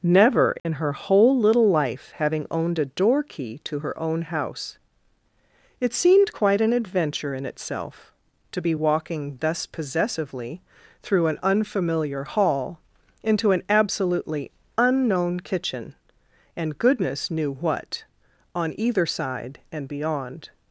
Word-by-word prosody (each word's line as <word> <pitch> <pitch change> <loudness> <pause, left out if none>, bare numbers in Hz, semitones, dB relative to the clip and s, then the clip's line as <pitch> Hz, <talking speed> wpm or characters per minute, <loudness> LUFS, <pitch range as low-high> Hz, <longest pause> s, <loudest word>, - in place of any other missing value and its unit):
Never 190 +8 +6
in 165 -1 -5
her 150 -1 -2
whole 210 - +5
little 225 -1 +5
life 145 -8 0
having 150 0 -1
owned 165 0 -1
a 150 - +2
door 200 - +2
key 135 - -9
to 145 - -4
her 150 - -6
own 160 +1 -2
house 160 -1 -5 1.0
it 245 -2 -1
seemed 390 - +6
quite 200 0 +2
an 220 +1 +3
adventure 175 - -1
in 135 0 -6
itself - - -8 0.4
to - - -4
be 165 -1 0
walking 155 -2 -1
thus 160 +1 -1
possessively 155 - -4 0.4
through 180 -5 +2
an 155 - -1
unfamiliar 170 -8 0
hall 150 -2 0 0.4
into 215 -1 +3
an 185 -2 +2
absolutely 180 -8 +1 0.3
unknown 220 -9 +3
kitchen 160 - -5 0.6
and 155 -3 -5
goodness 230 - +2
knew 160 -3 -2
what 135 - -4 0.5
on 165 -2 -2
either 220 -6 +2
side 130 -3 -5
and 150 -4 -7
beyond. 145 -3 -5
165 Hz, 130 wpm, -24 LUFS, 150-205 Hz, 1.0 s, Never